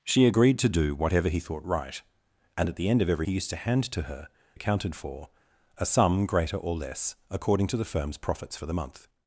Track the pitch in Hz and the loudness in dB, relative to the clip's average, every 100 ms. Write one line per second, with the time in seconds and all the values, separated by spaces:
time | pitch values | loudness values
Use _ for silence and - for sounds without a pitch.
0 | - 131 123 110 127 127 123 82 73 71 | 0 6 6 8 6 6 2 2 2 0
1 | 80 87 85 85 - 78 85 85 67 - | 2 2 2 -2 -4 -10 -2 -4 -4 -14
2 | _ _ _ _ _ - 87 82 92 120 | _ _ _ _ _ -4 -4 -2 2 2
3 | 87 80 80 92 - - - 127 127 - | 4 2 0 -2 -4 -6 -2 -2 -2 -6
4 | 78 69 76 _ _ - - 104 92 78 | -6 -10 -14 _ _ -8 -2 -2 -4 -8
5 | 71 67 73 _ _ _ _ - 92 - | -12 -12 -16 _ _ _ _ -8 -2 4
6 | 95 92 101 90 82 101 87 82 67 - | 4 4 2 0 0 -4 -6 -6 -8 -10
7 | - - _ 98 - 98 98 117 104 - | -12 -12 _ -6 0 0 0 -2 -4 -4
8 | 73 - - - - - 76 85 67 - | -4 -6 -6 -6 -8 -12 -6 -6 -6 -14
9 | _ _ | _ _